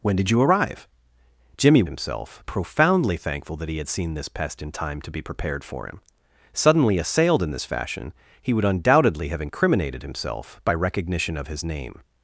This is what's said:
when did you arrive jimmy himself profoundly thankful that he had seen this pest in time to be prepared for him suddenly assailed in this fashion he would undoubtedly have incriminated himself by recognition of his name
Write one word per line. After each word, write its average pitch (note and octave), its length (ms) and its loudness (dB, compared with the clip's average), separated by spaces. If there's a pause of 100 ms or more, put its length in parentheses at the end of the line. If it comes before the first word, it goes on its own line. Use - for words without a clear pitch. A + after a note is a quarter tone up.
when G#2 140 0
did F#2+ 160 2
you A#2 100 4
arrive F3+ 460 0 (680)
jimmy C#3 280 8
himself B1+ 580 -10
profoundly D3+ 760 2
thankful D#2 400 -6
that D#2 140 -6
he D#2+ 80 -4
had D2+ 100 -6
seen E2+ 240 -4
this D2+ 160 -6
pest - 320 -8
in D2+ 120 -8
time D2 280 -6
to C#2 100 -12
be D#2 120 -8
prepared C#2+ 420 -6
for A#1 220 -10
him - 160 -16 (500)
suddenly D3 460 4
assailed D#3+ 440 2
in D#2+ 80 -2
this C2 140 -6
fashion - 480 -8 (300)
he B2+ 100 -2
would A2 120 2
undoubtedly F#2+ 640 4
have D2+ 120 -4
incriminated D2+ 600 0
himself B1+ 600 -10
by F2 120 2
recognition E2+ 640 -2
of C#2+ 100 -8
his D2+ 160 -8
name C#2+ 380 -8 (220)